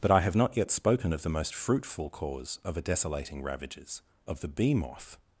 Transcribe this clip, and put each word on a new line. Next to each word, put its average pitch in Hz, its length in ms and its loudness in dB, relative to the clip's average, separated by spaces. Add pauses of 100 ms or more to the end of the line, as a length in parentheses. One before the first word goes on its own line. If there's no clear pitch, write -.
But 101 80 2
I 95 120 8
have 90 140 0
not 120 220 4
yet 101 140 0
spoken - 420 2
of 76 80 -2
the 85 80 -2
most 78 240 -2
fruitful 123 560 -2
cause 67 540 -8
of 87 120 -6
a 85 60 -2
desolating 73 640 -4
ravages 69 580 -8 (260)
of 76 140 -6
the 76 60 -6
bee 107 260 2
moth. - 460 -4 (200)